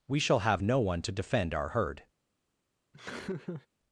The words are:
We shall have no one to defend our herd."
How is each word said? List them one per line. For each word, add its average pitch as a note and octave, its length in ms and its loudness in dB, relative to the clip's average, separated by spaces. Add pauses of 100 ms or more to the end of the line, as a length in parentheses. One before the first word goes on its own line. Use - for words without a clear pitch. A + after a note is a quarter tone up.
We C3+ 100 0
shall D3 220 4
have F#2+ 240 2
no A#2+ 180 4
one F2+ 220 2
to G2 100 -6
defend F#2+ 420 -2
our D2 140 -2
herd." D#2 360 -4 (1900)